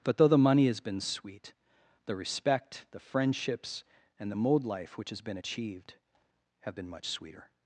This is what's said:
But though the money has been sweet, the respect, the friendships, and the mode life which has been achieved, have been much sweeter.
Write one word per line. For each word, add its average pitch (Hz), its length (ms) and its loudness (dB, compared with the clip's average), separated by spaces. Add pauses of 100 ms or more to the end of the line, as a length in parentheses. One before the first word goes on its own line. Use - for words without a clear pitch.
But 123 140 -2
though 156 100 10
the 147 100 8
money 135 300 6
has 113 120 0
been 98 200 -6
sweet, - 540 -10 (520)
the 104 100 -4
respect, - 760 -2
the 113 80 -16
friendships, - 840 -4 (360)
and 101 120 -8
the 104 60 -6
mode 131 280 2
life 98 340 -8
which 110 120 -10
has 107 120 -10
been 98 160 -10
achieved, 95 600 -10 (680)
have 92 140 -10
been 92 140 -10
much 80 180 -12
sweeter. - 420 -12 (160)